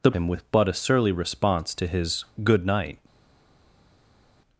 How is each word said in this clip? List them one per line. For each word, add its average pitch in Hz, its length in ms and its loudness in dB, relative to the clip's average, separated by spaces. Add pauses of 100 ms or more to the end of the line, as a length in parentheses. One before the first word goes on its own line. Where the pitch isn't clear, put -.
The 131 80 6
him 85 160 -2
with 87 240 -6
but 104 180 4
a 92 40 -2
surly 123 380 0
response 87 640 -2
to 92 120 -4
his 85 380 -4 (180)
"Good 98 240 4
night." 95 320 -4 (1600)